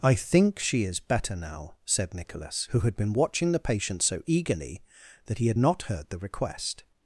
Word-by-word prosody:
'I 130 -1 +7
think 190 - +4
she 125 -5 +1
is 90 -4 -3
better - - -2
now,' 75 -3 -11
said - - +1
Nicholas, 85 -1 -6
who 120 - +2
had 115 +1 +1
been 105 0 -1
watching 165 +6 +2
the 165 - +2
patient 100 - -2
so - - +3
eagerly, 165 - -1 0.4
that 110 - -5
he 115 - +2
had 115 +1 +1
not 150 +9 +3
heard 85 -8 -7
the 95 - -8
request. 100 +2 -5
110 Hz, 195 wpm, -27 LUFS, 90-145 Hz, 0.4 s, I